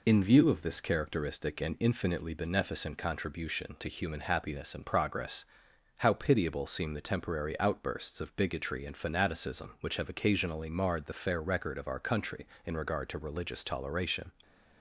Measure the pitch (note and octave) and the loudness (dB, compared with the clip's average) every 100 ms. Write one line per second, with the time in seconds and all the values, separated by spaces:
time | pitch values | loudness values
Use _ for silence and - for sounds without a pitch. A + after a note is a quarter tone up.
0 | - G#2+ F#2+ C3 D3+ F2+ E2 - - E2 | 8 6 10 10 10 4 2 0 2 0
1 | D2+ E2 D2 - D#2 - D#2+ E2 A#2 B2 | 0 -2 -2 -2 -4 -2 -4 2 2 4
2 | F#2 E2+ E2 D#2 E2+ F#2 - - E2 D2 | 0 0 -4 -4 0 0 0 -2 -2 -2
3 | E2+ D#2 D#2+ D2+ E2 - - D#2 - - | -4 -2 -6 -6 -4 -4 -6 -8 -8 -6
4 | E2+ D2+ - E2+ - C#2+ - D2+ - F#2 | -6 -6 0 0 0 -6 -4 -6 0 2
5 | D2+ - - - - - _ _ _ - | 2 -4 -2 -2 -4 -20 _ _ _ 2
6 | A#2 G2+ - B2 E2 D2+ C#2 - D#2+ D2+ | 2 4 4 4 4 -2 -2 -2 -2 -4
7 | - F#2 - D#2 D2+ D#2 G#2 - C2+ - | -2 -4 -2 -2 -2 2 2 2 -4 -4
8 | - - - - F#2+ D#2+ - - C#2 C2+ | -6 -6 -8 -2 0 0 -4 -4 -6 -6
9 | E2+ E2 G2 D#2+ - - - - - - | -2 2 0 0 -4 -4 -10 -6 -4 -2
10 | E2 - G#2 G2 F2+ D#2 D#2+ E2 F#2+ E2 | -4 0 2 2 0 -4 -4 0 0 0
11 | D2 - F#2+ E2+ D#2+ F#2 - C#2+ C#2+ C2+ | -4 -6 -2 -2 0 -2 -2 -6 -6 -6
12 | - A2 - - - - - D#2+ D2+ D#2 | -2 -2 -2 -10 -14 -12 -6 -4 -2 -4
13 | C2 D2 D2 D#2 F2 B1 - C2 C#2 E2 | -4 -6 -6 -6 -4 -6 -4 -4 -2 -4
14 | F#2 - - _ _ _ _ _ | -2 -4 -6 _ _ _ _ _